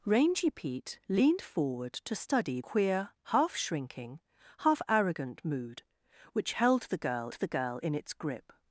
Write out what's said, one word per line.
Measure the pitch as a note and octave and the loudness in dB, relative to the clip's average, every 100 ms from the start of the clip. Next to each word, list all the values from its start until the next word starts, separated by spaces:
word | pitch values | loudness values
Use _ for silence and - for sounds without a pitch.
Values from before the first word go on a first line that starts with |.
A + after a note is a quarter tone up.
Rangy | G3+ G#3+ D#4 F4+ E4+ | 4 4 4 4 -2
Pete | - C#3+ B2+ - - - | -2 -6 -6 -8 -14 -2
leaned | F#3+ C4+ F#4 | 4 4 4
forward | - - C#3+ B2 B2 | -2 -2 0 -2 -6
to | - - | -10 -8
study | G#3 - C4 F3 B2+ | -8 0 0 0 -4
queer | - A3 G3 F#3+ G3+ _ | -2 0 2 0 -2 _
half | - A#3+ D#4+ - | 0 2 2 -2
shrinking, | - D#3 C3 - A#2+ C#3 _ _ - - | -4 -4 -6 -10 -12 -14 _ _ -20 0
half | D#4 - - | 2 2 2
arrogant | A3 G3 D#3 C3 E3 | 2 2 0 -6 -4
mood | E3 C#3 A#2+ A#2+ _ _ _ _ - | -4 -2 -4 -12 _ _ _ _ -6
which | A3+ - | -4 -4
held | - A#3+ B3+ | 2 4 4
the | - F3 | 0 -4
girl | C#3 B2 A#2 | -2 -2 -4
the | - F#3 | -4 -2
girl | C#3+ B2+ A#2+ | 0 -2 -2
in | D#3+ D3 | -2 -4
its | - | -6
grip. | - D#3 A#2 - _ _ | -6 -6 -6 -12 _ _